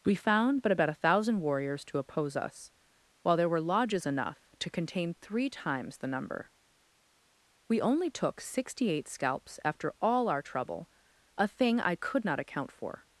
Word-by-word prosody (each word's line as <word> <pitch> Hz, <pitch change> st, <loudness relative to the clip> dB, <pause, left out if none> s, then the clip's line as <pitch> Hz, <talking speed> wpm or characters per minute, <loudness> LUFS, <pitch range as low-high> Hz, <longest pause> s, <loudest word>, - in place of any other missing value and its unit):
We 200 Hz, -, +5 dB
found 225 Hz, +8 st, +4 dB
but 215 Hz, -, +4 dB
about 165 Hz, -5 st, +4 dB
a 150 Hz, -, -6 dB
thousand 205 Hz, +5 st, +4 dB
warriors 140 Hz, -2 st, -1 dB
to 145 Hz, -, -3 dB
oppose 145 Hz, +1 st, -3 dB
us, -, -, -6 dB, 0.5 s
while 170 Hz, -1 st, +5 dB
there 170 Hz, 0 st, +4 dB
were 170 Hz, -1 st, +2 dB
lodges 195 Hz, 0 st, +1 dB
enough 140 Hz, +1 st, -4 dB
to 175 Hz, -, -4 dB
contain 170 Hz, 0 st, -3 dB
three 230 Hz, +9 st, -2 dB
times 140 Hz, -, -4 dB
the -, -, -7 dB
number. 130 Hz, 0 st, -5 dB, 1.2 s
We 225 Hz, -1 st, +4 dB
only 310 Hz, +12 st, +3 dB
took -, -, -2 dB
sixty 260 Hz, -2 st, -2 dB
eight 150 Hz, -6 st, -1 dB
scalps 135 Hz, -1 st, -3 dB
after 150 Hz, 0 st, -1 dB
all 235 Hz, +4 st, +4 dB
our 140 Hz, -8 st, +1 dB
trouble, -, -, -6 dB, 0.5 s
a 200 Hz, -, +4 dB
thing 235 Hz, +2 st, +3 dB
I 180 Hz, -6 st, +2 dB
could 270 Hz, +10 st, -1 dB
not -, -, +1 dB
account -, -, -5 dB
for. -, -, -11 dB
175 Hz, 175 wpm, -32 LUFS, 150-225 Hz, 1.2 s, We